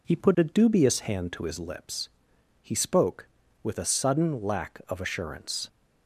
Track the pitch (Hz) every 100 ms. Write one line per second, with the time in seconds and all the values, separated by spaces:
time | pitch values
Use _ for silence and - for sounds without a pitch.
0 | - 170 - 175 160 - 226 208 127 -
1 | - 95 87 - 82 78 82 76 - -
2 | - _ _ _ _ _ - 110 - 185
3 | 104 - - _ _ _ 110 92 87 -
4 | 135 139 170 135 101 101 80 - - 92
5 | 92 - 80 - - - - _ _ _